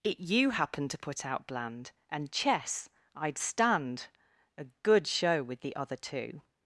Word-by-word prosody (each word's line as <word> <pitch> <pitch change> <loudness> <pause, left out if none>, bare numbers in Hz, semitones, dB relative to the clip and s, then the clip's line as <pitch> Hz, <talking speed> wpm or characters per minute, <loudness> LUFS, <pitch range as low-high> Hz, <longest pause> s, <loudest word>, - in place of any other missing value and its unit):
It 205 -4 0
you 220 +10 +4
happened 150 - -1
to - - -4
put 140 -1 -7
out 130 - -4
Bland 120 -1 -7 0.2
and 150 -2 -5
Chess, - - +1 0.2
I'd 150 -2 -4
stand 140 - +2 0.5
a - - -9 0.2
good 215 -1 +7
show 170 -4 +3
with 125 -1 -9
the 140 - -7
other 140 -1 -5
two. 130 - -8
145 Hz, 160 wpm, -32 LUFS, 130-180 Hz, 0.5 s, good